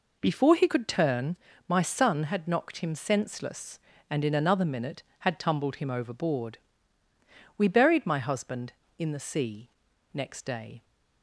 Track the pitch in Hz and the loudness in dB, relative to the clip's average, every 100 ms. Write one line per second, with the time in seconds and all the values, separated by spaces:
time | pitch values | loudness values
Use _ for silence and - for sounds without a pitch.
0 | _ _ 196 - 285 339 359 277 226 - | _ _ -2 4 6 6 4 2 0 2
1 | 151 123 135 180 _ - - 175 170 - | 2 2 -2 -6 _ -20 0 2 2 2
2 | 254 151 151 190 165 170 - - 170 156 | 2 2 -2 -4 -2 -2 -4 -8 -6 -6
3 | - 208 208 - - - - - _ _ | 0 0 0 -8 -10 -10 -16 -18 _ _
4 | _ 147 147 147 160 196 170 127 123 - | _ -2 0 2 2 2 0 -2 -6 -10
5 | _ _ 185 165 - 151 143 - 139 123 | _ _ -2 0 -2 0 -2 -4 -4 -4
6 | 120 120 165 139 117 - _ _ _ _ | -6 -6 -2 -2 -6 -12 _ _ _ _
7 | _ _ _ - - - 202 233 277 330 | _ _ _ -20 -20 0 4 6 6 4
8 | 180 143 123 131 - 123 123 _ _ _ | 0 -2 -2 -4 -4 -8 -8 _ _ _
9 | 160 143 - 165 120 104 113 _ _ _ | -6 -4 -4 -2 -2 -6 -16 _ _ _
10 | _ 143 131 - - 120 110 117 _ _ | _ -8 -8 -10 -8 -8 -10 -16 _ _
11 | _ _ | _ _